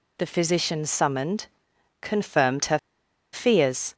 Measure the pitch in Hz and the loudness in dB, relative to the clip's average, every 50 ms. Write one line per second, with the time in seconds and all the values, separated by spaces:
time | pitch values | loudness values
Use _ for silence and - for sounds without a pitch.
0 | _ _ _ - 180 - - 175 170 160 180 170 - - 165 156 151 147 - - | _ _ _ -8 -8 -4 -2 -2 0 2 0 0 0 -2 -4 -4 -4 -4 0 0
1 | 170 143 135 131 135 160 202 214 - _ _ _ _ _ _ _ _ _ _ _ | 0 0 0 -2 -4 -4 -4 -6 -6 _ _ _ _ _ _ _ _ _ _ _
2 | - - 214 208 196 - - 151 135 127 131 143 - - 156 147 _ _ _ _ | -8 -2 -2 -2 -2 0 2 2 2 2 2 -2 -2 0 -2 -2 _ _ _ _
3 | _ _ _ _ _ _ - - - 247 226 180 143 131 127 - - - - | _ _ _ _ _ _ -16 -2 2 4 4 4 4 2 0 -4 -8 -10 -10